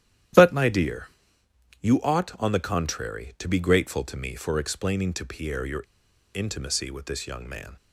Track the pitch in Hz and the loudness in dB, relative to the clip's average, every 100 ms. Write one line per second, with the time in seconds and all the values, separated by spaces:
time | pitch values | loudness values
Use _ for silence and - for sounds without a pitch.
0 | _ _ _ - 175 139 131 101 73 58 | _ _ _ 8 8 6 2 2 0 -4
1 | - _ _ _ _ _ _ - 107 127 | -14 _ _ _ _ _ _ -4 2 4
2 | 139 160 180 - 107 101 - 90 80 - | 4 0 0 -4 0 0 0 -2 -2 -4
3 | 57 55 - - 85 92 87 92 - - | -8 -10 -14 -10 -2 0 4 4 4 -6
4 | 67 69 65 - - 78 73 - 95 98 | -6 -8 -8 -6 -2 -2 -2 -4 -2 0
5 | 92 87 69 - 78 67 67 71 - _ | -2 -4 -10 -8 -6 -4 -6 -8 -10 _
6 | _ _ _ 95 107 87 69 - 65 67 | _ _ _ -6 -6 -6 -4 -4 -4 -10
7 | 69 67 - 64 62 58 50 - _ | -8 -8 -8 -10 -10 -12 -14 -18 _